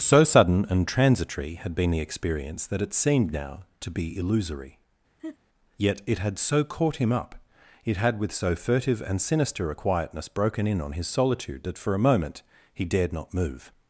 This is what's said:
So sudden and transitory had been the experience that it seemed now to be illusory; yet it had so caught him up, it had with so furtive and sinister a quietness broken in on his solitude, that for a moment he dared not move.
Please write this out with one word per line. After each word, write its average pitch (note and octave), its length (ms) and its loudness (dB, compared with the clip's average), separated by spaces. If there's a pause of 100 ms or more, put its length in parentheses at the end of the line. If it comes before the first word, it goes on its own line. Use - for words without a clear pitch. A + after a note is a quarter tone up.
So D3 220 6
sudden G2 480 6
and F#2 180 2
transitory E2+ 680 2
had E2 200 -8
been F2+ 140 2
the E2 100 2
experience D#2 640 -4
that G2 160 -4
it - 120 -4
seemed B2+ 400 2
now D2 300 -8 (180)
to - 80 -8
be E2 280 -6
illusory; F2 640 -4 (1000)
yet G2+ 280 0
it A2 120 0
had G2 200 -4
so D3 280 0
caught D#3 320 -2
him A#2+ 160 2
up, - 220 -6 (500)
it G#2+ 100 0
had A2 240 0
with G#2 100 -2
so F2+ 240 -2
furtive B2 460 0
and F#2+ 220 -4
sinister B2 500 0
a D2 40 -6
quietness E2 560 -2
broken G#2+ 360 0
in G#2 160 0
on D2 120 -6
his E2+ 140 -4
solitude, B2 580 -2
that F2+ 120 -6
for - 160 -2
a G2+ 120 2
moment F#2 360 2 (320)
he G2 120 -4
dared F2 280 0
not D#2+ 220 -8
move. D2+ 360 -4 (180)